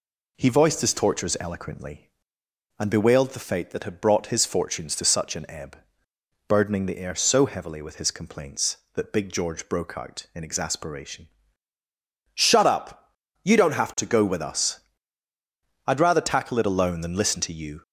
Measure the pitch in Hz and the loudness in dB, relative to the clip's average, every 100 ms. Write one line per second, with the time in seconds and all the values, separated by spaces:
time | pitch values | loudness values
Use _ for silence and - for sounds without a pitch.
0 | _ _ _ _ 123 131 156 147 117 - | _ _ _ _ 4 6 4 4 -2 2
1 | 104 - 90 - 87 87 - - 71 76 | 0 0 -4 -4 -6 -10 -10 -10 -12 -14
2 | _ _ _ _ _ _ _ _ 107 110 | _ _ _ _ _ _ _ _ 0 4
3 | 110 131 135 117 - 95 - 101 104 87 | 6 6 4 -4 -4 -4 -4 -8 -10 0
4 | 110 104 - 120 - 95 - - 78 - | 2 2 2 -2 0 0 -2 -6 -8 -2
5 | - - - 85 76 80 67 - _ _ | 0 0 -2 -8 -10 -14 -14 -18 _ _
6 | _ _ _ _ _ 104 104 101 92 90 | _ _ _ _ _ 2 4 0 -2 -6
7 | 90 90 - 131 139 95 85 78 76 - | -8 -2 2 4 2 0 -10 -12 -12 -6
8 | 80 - 82 - 71 - - - _ - | -6 -6 -12 -12 -12 -4 -4 -4 _ -8
9 | - 107 98 101 85 80 - 87 82 - | -2 -4 -2 -4 -4 -6 -6 -6 -6 -10
10 | 62 - - 85 80 92 80 - 82 73 | -12 -14 -14 -14 -8 -6 -6 -6 -8 -12
11 | 69 - 85 _ _ _ _ _ _ _ | -12 -16 -18 _ _ _ _ _ _ _
12 | _ _ _ - - 233 170 92 - - | _ _ _ -2 4 6 6 2 -4 -20
13 | _ _ _ _ 175 220 175 123 110 - | _ _ _ _ 4 6 6 2 -2 -4
14 | 98 113 104 90 71 - - - _ _ | 2 4 4 0 -4 -4 -4 -6 _ _
15 | _ _ _ _ _ _ _ _ - 135 | _ _ _ _ _ _ _ _ -2 2
16 | 170 165 - 135 - 120 104 95 90 85 | 4 4 2 -2 0 0 2 2 0 0
17 | 85 90 104 90 - 80 76 76 _ | -4 -2 0 -2 -6 -8 -10 -12 _